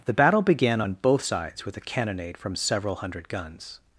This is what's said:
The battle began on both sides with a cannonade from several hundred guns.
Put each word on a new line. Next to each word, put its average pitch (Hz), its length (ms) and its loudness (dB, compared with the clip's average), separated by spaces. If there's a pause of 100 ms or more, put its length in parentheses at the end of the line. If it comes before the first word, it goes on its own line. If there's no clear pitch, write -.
The 120 80 0
battle 165 280 6
began 127 400 4
on 98 220 -2
both 131 240 4
sides 85 420 -6
with 101 120 -10
a 101 40 -10
cannonade 92 560 -6
from 95 180 -6
several 98 420 -2
hundred 87 340 -10
guns. 85 500 -10 (200)